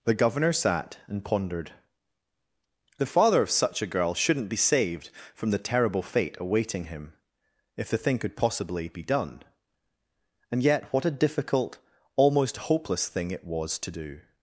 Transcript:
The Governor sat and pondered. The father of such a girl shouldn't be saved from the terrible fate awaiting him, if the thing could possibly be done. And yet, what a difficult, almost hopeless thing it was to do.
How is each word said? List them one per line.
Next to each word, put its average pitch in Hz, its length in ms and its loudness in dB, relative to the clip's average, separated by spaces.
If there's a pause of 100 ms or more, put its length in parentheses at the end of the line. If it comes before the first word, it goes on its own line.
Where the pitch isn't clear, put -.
The 113 100 4
Governor 127 360 2
sat 90 460 0 (100)
and 101 160 -6
pondered. 87 500 -2 (1200)
The 139 80 2
father 190 360 4
of 98 100 0
such - 300 0
a 107 60 -2
girl 87 260 0
shouldn't 131 360 0
be 110 60 -2
saved 98 540 0 (260)
from 110 160 -2
the 101 60 2
terrible 110 440 0
fate 90 380 -2
awaiting 95 460 -2
him, 76 280 -12 (640)
if 107 120 -6
the 120 80 0
thing 131 220 0
could - 160 -6
possibly 87 540 -2
be 85 140 -10
done. 82 400 -4 (1080)
And 123 120 0
yet, 143 280 2
what 131 140 0
a 127 60 2
difficult, 139 680 0 (380)
almost 139 420 4
hopeless 160 500 0
thing 90 240 -4
it 92 140 -8
was 80 340 -4
to - 120 -8
do. 78 320 -10 (220)